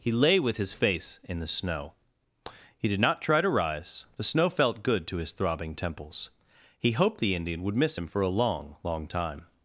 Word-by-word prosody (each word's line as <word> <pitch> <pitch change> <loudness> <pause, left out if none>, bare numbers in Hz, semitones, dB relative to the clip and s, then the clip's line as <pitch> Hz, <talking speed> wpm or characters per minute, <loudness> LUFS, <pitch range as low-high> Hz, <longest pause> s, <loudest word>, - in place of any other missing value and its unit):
He 120 - 0
lay 150 +11 +6
with 115 -9 0
his 100 -3 -1
face - - 0
in 85 -2 -6
the 80 - -6
snow. 80 -3 -3 0.8
He - - -1
did 100 -2 0
not 160 +9 +4
try 155 0 +4
to 195 - +3
rise. 75 - -1
The - - -6
snow 160 - +4
felt 120 -10 +2
good 110 -8 +1
to 90 - -4
his 80 -1 -3
throbbing 80 -1 -3
temples. 80 -3 -6 0.5
He 120 0 +3
hoped 205 - +2
the 100 -5 +2
Indian 85 0 -4
would 100 +3 -3
miss 155 +5 +2
him 85 - -5
for 100 +5 -2
a 95 - +2
long, 95 -9 -1
long 80 -3 -4
time. 85 -2 -5
95 Hz, 210 wpm, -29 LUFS, 80-120 Hz, 0.8 s, lay